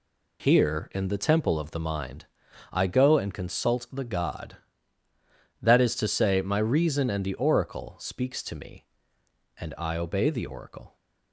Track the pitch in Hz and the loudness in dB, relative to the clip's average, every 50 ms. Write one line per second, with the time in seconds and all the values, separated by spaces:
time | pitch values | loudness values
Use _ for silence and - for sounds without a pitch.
0 | _ _ _ _ _ _ _ _ - - 180 156 90 73 78 80 95 - - 98 | _ _ _ _ _ _ _ _ 2 4 6 6 6 4 0 -2 -4 -4 -4 -2
1 | 95 92 101 98 - - 156 165 - 98 82 78 76 - - 82 80 80 80 76 | -2 -2 -2 -2 2 2 2 4 4 2 0 0 -2 -4 -6 -4 -4 -2 -4 -4
2 | 69 65 67 78 - _ _ _ _ _ - - - - - - 98 92 95 127 | -6 -8 -10 -14 -16 _ _ _ _ _ -20 -20 -20 -6 -2 0 0 2 4 4
3 | 135 147 156 135 98 101 - - 92 87 - - - 120 120 123 - _ - 135 | 4 6 4 2 2 -2 -4 -6 -6 -6 -6 -2 0 0 0 0 -4 _ -8 -8
4 | 131 120 104 87 87 78 - - - - - - _ _ _ _ _ _ _ _ | -6 -4 -2 -2 -2 -2 -4 -8 -12 -14 -16 -20 _ _ _ _ _ _ _ _
5 | _ _ _ _ _ _ _ _ _ _ _ _ - 110 120 123 123 117 - - | _ _ _ _ _ _ _ _ _ _ _ _ 6 6 6 8 6 2 2 -2
6 | 110 104 - - 113 101 98 95 95 95 101 104 110 110 120 156 170 165 131 143 | -2 -2 2 2 2 4 4 2 2 2 0 0 2 2 2 2 2 2 0 0
7 | 135 120 101 101 95 95 - - 131 151 151 110 85 - - - - - - - | 0 0 0 0 -2 -2 -2 0 0 2 2 2 0 0 -6 -10 -10 -10 -14 -14
8 | - - - - 123 131 - - - - - 73 - 50 53 - _ _ _ _ | -14 -14 -6 -6 -6 -6 -6 -10 -10 -10 -10 -10 -10 -14 -14 -18 _ _ _ _
9 | _ _ _ _ _ _ _ _ _ _ _ - - 80 - - 82 80 82 85 | _ _ _ _ _ _ _ _ _ _ _ -10 -10 -10 -8 -6 -4 -4 -2 -2
10 | 85 85 - 98 107 151 156 123 82 65 64 60 55 - - - - - _ _ | -4 -2 0 0 0 0 0 -2 -6 -6 -8 -12 -12 -14 -16 -16 -16 -16 _ _
11 | _ _ _ _ _ _ | _ _ _ _ _ _